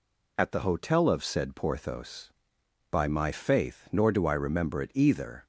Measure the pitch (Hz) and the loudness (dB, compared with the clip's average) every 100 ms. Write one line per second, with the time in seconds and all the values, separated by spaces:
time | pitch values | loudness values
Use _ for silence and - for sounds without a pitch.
0 | _ _ _ - 92 92 98 85 - 165 | _ _ _ -2 0 0 0 -2 2 2
1 | 160 78 - - 67 - 85 67 - 60 | 4 2 -2 -4 -4 -4 -4 -2 -6 -10
2 | 60 - - _ _ _ _ _ _ 85 | -12 -16 -18 _ _ _ _ _ _ -2
3 | 76 76 76 - - 135 65 - - 98 | 0 0 -2 -2 2 2 2 -8 -4 2
4 | 110 101 80 73 71 85 82 71 69 135 | 2 4 0 0 0 0 -2 -2 -4 2
5 | 143 101 62 58 | 2 2 -6 -10